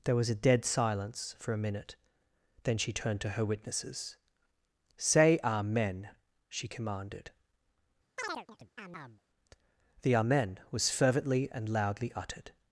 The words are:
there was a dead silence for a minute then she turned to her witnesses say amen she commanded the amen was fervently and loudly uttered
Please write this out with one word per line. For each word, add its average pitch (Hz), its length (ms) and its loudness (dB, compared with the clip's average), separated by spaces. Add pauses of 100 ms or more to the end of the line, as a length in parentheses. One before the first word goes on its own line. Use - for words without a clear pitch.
there 123 120 2
was 120 140 2
a 117 60 0
dead 123 300 6
silence 110 720 -2
for - 160 -4
a 107 100 0
minute 104 320 -6 (680)
then 117 140 0
she 110 160 -2
turned 104 300 -2
to 101 100 -4
her 113 120 -2
witnesses - 720 -6 (800)
say 156 480 6
amen 107 720 0 (320)
she - 220 -8
commanded 101 640 -8 (2750)
the 123 140 4
amen 113 440 2 (100)
was 117 180 -2
fervently 131 600 2
and 110 180 -6
loudly 107 460 -2
uttered - 380 -10 (200)